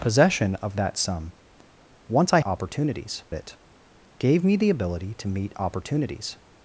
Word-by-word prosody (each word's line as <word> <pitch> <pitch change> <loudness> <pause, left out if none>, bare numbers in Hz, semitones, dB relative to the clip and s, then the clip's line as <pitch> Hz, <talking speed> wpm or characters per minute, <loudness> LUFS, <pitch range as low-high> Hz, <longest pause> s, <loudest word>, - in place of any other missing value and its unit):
Possession 120 - +4
of 100 +1 -7
that 100 -3 -1
sum, 85 -3 -2 0.8
once 175 +10 +4
I 175 - +9
opportunities 145 -2 -4
it, - - -11 0.6
gave 160 +8 +4
me 195 +2 +6
the 210 0 +4
ability 95 - -3
to 110 - -11
meet 95 +1 -4
opportunities. 100 +9 -4
110 Hz, 135 wpm, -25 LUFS, 95-150 Hz, 0.8 s, I